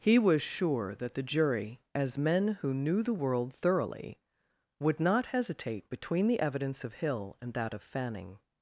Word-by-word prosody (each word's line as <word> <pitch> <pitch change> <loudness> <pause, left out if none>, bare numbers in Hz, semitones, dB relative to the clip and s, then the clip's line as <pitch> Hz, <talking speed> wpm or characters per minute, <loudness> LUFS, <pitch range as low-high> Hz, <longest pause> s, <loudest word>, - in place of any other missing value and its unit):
He 220 +3 +8
was 185 -10 +6
sure 120 - -1
that 120 +1 -6
the 135 - -2
jury, 130 -6 +1
as 135 -3 -1
men 165 +8 +3
who 135 -2 0
knew 155 +11 +1
the 240 - 0
world 130 - -1
thoroughly, 180 +6 -1 0.6
would 155 +1 +2
not 220 +11 +3
hesitate 150 - -3
between 170 - 0
the 240 -1 +3
evidence 140 -2 -2
of 120 - -7
Hill 120 -11 -3
and 120 0 -8
that 115 -2 -2
of 105 - -9
Fanning. 105 -8 -7
140 Hz, 175 wpm, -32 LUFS, 120-170 Hz, 0.6 s, He